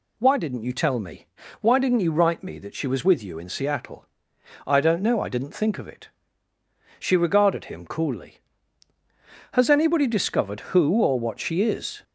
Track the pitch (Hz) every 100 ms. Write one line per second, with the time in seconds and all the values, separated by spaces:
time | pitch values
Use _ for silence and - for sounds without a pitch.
0 | _ _ 247 269 160 123 117 123 156 127
1 | 92 69 _ _ - - 214 254 254 240
2 | 170 151 165 165 180 156 101 - 131 131
3 | 160 156 101 80 90 - 139 143 - 78
4 | _ _ _ _ - - - 143 156 170
5 | 208 233 95 120 139 - 214 185 90 -
6 | - _ _ _ _ _ _ _ _ _
7 | - 185 170 202 208 135 - 82 87 -
8 | 160 104 73 _ _ _ _ _ _ _
9 | _ _ _ - - - 254 285 320 320
10 | 269 131 - 165 101 104 - 185 147 220
11 | 175 131 117 - - 165 226 120 - -
12 | _